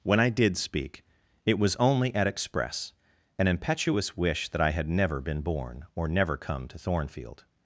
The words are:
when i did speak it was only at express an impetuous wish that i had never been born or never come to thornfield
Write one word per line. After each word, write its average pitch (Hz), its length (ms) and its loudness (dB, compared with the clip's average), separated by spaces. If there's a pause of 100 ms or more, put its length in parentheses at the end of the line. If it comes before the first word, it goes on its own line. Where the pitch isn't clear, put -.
when 101 160 4
i 120 100 4
did 107 280 2
speak - 460 -6 (420)
it 104 140 2
was 104 160 2
only 127 400 2
at 101 120 2
express - 680 -4 (440)
an 95 100 4
impetuous 104 680 0
wish 87 340 0
that 80 120 -2
i 78 80 4
had 78 180 0
never 82 320 0
been 76 220 -4
born 71 440 -6 (100)
or 82 120 -2
never 80 300 2
come 65 300 -6
to - 100 -16
thornfield 73 680 -4 (220)